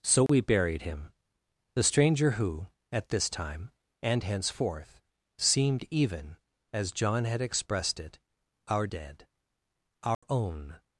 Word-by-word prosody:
So 130 - +7
we 135 -1 +5
buried 90 -9 +2
him 75 -3 -9 0.6
the - - +1
stranger 150 0 +5
who, 95 -7 -3 0.2
at - - -4
this - - +1
time, 80 +7 -8 0.3
and 115 0 +1
henceforth, 95 -1 -3 0.4
seemed 135 -2 +4
even, 85 - -1 0.4
as 100 -4 -2
John 115 +3 0
had 115 +2 -2
expressed 100 -7 -1
it, 80 -1 -15 0.5
"our 105 0 0
dead," 75 -7 -10 0.8
our 115 -1 -2
own. 85 - -4
105 Hz, 125 wpm, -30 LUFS, 85-120 Hz, 0.8 s, So